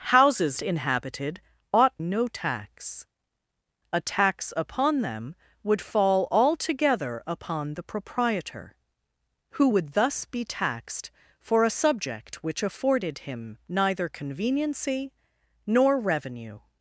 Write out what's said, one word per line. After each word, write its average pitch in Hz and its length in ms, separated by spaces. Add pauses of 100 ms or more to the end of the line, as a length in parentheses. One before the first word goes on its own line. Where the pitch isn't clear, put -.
Houses 254 560
inhabited 139 760 (340)
ought 247 280
no 196 280
tax. - 800 (840)
A 170 80
tax - 560
upon 269 460
them 120 340 (280)
would 208 180
fall 196 500
altogether 247 960
upon 156 480
the 160 100
proprietor, 196 920 (760)
who 277 180
would 185 260
thus 240 320
be 240 200
taxed - 680 (260)
for 226 240
a 226 80
subject 196 720
which 160 220
afforded 202 560
him 113 380 (100)
neither 185 400
conveniency 269 1040 (560)
nor 262 320
revenue. 123 600 (180)